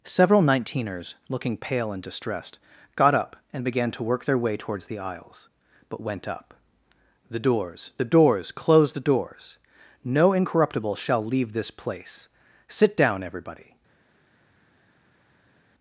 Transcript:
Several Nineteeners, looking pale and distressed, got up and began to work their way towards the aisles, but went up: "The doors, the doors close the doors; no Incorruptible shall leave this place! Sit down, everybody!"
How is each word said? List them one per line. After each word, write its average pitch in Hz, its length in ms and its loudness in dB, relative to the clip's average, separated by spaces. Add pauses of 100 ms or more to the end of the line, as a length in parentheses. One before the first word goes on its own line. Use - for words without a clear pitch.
Several 185 380 4
Nineteeners, 120 720 0 (160)
looking 131 280 -4
pale 117 340 -4
and 95 100 -8
distressed, - 560 -8 (380)
got 139 180 6
up 113 220 -2 (180)
and 131 100 -6
began 120 280 0
to 120 120 -8
work 120 220 -2
their 135 120 2
way 113 200 0
towards 104 300 -8
the 107 100 -8
aisles, 92 520 -12 (400)
but - 120 -10
went 104 260 -6
up: - 280 -10 (760)
"The 113 80 -8
doors, 110 600 -2
the 127 80 -2
doors 120 460 4
close 156 420 4
the 135 140 -4
doors; - 520 -2 (440)
no 151 300 4
Incorruptible 151 600 0
shall 117 280 0
leave 117 300 -2
this 107 160 -4
place! - 600 -10 (380)
Sit - 300 2
down, 113 240 4
everybody!" 87 560 -12 (2000)